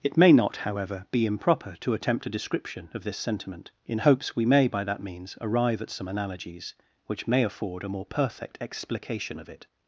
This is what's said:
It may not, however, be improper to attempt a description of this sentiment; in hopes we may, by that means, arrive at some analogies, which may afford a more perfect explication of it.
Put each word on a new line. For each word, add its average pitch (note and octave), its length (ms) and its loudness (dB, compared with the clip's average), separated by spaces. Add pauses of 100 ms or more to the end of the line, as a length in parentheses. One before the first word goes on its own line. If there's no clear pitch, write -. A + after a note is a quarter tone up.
It - 140 0
may F3 160 10
not, A2 240 6
however, G2 540 -6
be A2+ 160 2
improper G#2+ 540 0
to B2+ 120 0
attempt A#2 320 -2
a A#2+ 40 -4
description - 640 -6
of G2 100 -8
this G2+ 140 -6
sentiment; - 540 -6 (140)
in A2+ 140 -4
hopes C3+ 380 4
we A#2 80 2
may, C3 240 6
by G2+ 160 -2
that G2+ 180 -4
means, F#2 380 -12
arrive A#2 400 0
at A2+ 100 -10
some - 160 -8
analogies, F#2 640 -8 (340)
which - 200 -6
may B2 160 4
afford G2 400 -4
a G2+ 60 -6
more G2 160 -6
perfect - 560 -4
explication A2 760 -8
of D#2+ 100 -14
it. - 180 -16 (220)